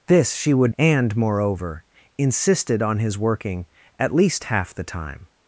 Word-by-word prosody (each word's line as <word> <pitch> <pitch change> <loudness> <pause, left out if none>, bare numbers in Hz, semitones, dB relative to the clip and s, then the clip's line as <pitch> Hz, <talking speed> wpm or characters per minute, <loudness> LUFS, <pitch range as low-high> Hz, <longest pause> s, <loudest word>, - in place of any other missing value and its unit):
This 175 -8 +5
she 150 -1 +1
would 125 -3 +3
and, 135 -8 +3
moreover, 100 -7 -2 0.3
insisted 135 - +1
on 110 -1 -1
his 105 -2 -2
working 105 -5 -3 0.3
at - - -1
least 175 -4 +3
half 100 -5 -3
the - - -9
time. - - -11
115 Hz, 155 wpm, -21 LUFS, 105-140 Hz, 0.3 s, This